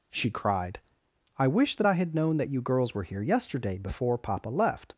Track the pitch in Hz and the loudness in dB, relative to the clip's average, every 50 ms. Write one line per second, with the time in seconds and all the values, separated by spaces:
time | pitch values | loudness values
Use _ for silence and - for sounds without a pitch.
0 | _ _ - - - 110 101 - - 107 101 92 90 90 110 - _ _ _ _ | _ _ -6 -2 -2 -2 -2 0 0 0 0 0 -2 -6 -8 -12 _ _ _ _
1 | _ _ _ _ _ _ _ - 135 131 147 220 285 285 - - 214 202 185 170 | _ _ _ _ _ _ _ 2 2 4 4 4 2 2 2 2 2 4 4 4
2 | 180 170 156 156 160 160 160 151 131 143 139 131 123 - 127 131 127 117 - 104 | 0 0 0 0 2 2 2 2 0 0 -2 -2 0 2 2 2 2 0 -2 -6
3 | 92 - 95 98 104 139 208 254 - - - 131 117 101 92 92 95 95 - - | -6 -4 -4 -4 0 0 0 0 0 -2 -6 -4 -2 -2 -4 -4 -4 -6 -4 -2
4 | 127 123 120 117 - - 98 - - 104 123 170 226 185 - - - _ - | 0 0 0 0 -2 -4 -4 -4 -4 -4 0 0 0 0 0 -4 -14 _ -20